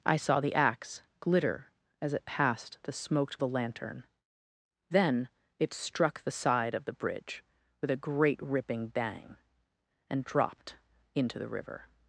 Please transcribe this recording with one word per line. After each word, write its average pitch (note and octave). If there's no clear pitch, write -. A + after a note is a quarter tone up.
I D#3+
saw C#3+
the C#3
axe -
glitter D#3+
as D3
it -
passed -
the D3+
smoked -
the C3+
lantern. B2
Then C#3+
it D#3
struck -
the C3
side A#2+
of -
the -
bridge -
with C#3
a C3
great C#3+
ripping B2
bang, A2
and C3+
dropped -
into B2+
the A2
river. -